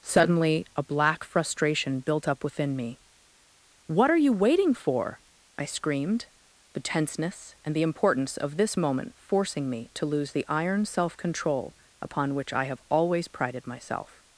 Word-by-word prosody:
Suddenly 165 -2 +4
a 145 - -1
black 150 +3 +2
frustration 150 -5 +1
built 150 +4 -1
up 140 -2 0
within 145 -1 -2
me. 120 -1 -7 0.9
"What 220 - +4
are 325 -1 +6
you 275 -3 +6
waiting 275 - +5
for?" 145 - -2 0.4
I 145 - -3
screamed, 155 +11 -1 0.5
the - - -5
tenseness, 160 +3 -3
and 155 0 -4
the 155 - +3
importance 140 -4 +2
of 145 +2 -5
this 210 -2 +2
moment 140 -7 -1
forcing 195 -8 -1
me 115 -2 -7
to 165 - -3
lose 145 -1 -1
the - - -2
iron 190 +7 +1
self 175 -4 -1
control 155 -6 -2 0.3
upon 140 -1 -2
which 140 -1 -4
I 135 - +1
have 130 -2 -7
always 170 +2 +2
prided 125 -1 -5
myself. 120 - -9
155 Hz, 160 wpm, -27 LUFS, 140-175 Hz, 0.9 s, are